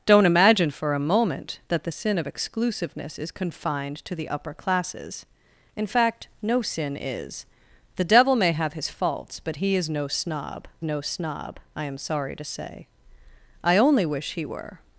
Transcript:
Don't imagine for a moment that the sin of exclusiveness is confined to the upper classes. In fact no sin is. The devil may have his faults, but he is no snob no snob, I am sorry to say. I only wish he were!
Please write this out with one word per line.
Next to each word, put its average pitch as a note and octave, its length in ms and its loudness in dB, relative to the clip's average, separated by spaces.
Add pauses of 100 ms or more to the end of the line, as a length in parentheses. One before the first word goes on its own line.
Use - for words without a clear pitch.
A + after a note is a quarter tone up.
Don't G#3 180 10
imagine F3 460 6
for D3 240 -2
a C#3+ 40 -2
moment D#3 680 0
that E3 160 0
the E3 80 -4
sin G3+ 280 -2
of D3+ 80 -2
exclusiveness - 960 -6
is E3 120 -8
confined D3 720 -4
to F3 100 -6
the D#3 140 -8
upper D3 240 -6
classes. - 720 -4 (500)
In G#3+ 100 -2
fact A#3 420 0 (140)
no A#3 200 0
sin C#3+ 380 -4
is. G2 460 -8 (520)
The F3+ 80 0
devil B3 300 6
may F3+ 180 4
have D3+ 200 -2
his D3+ 140 -6
faults, - 560 -4
but D3 140 -4
he G3 180 0
is E3+ 140 0
no D3 180 -2
snob - 600 -6 (160)
no D3+ 180 -2
snob, - 580 -6 (160)
I D#3 80 -6
am C#3 140 -6
sorry C#3 380 -4
to D3 80 -10
say. - 440 -10 (760)
I F3+ 160 4
only B3 280 6
wish D3+ 280 -4
he E3 100 -4
were! - 360 -10 (180)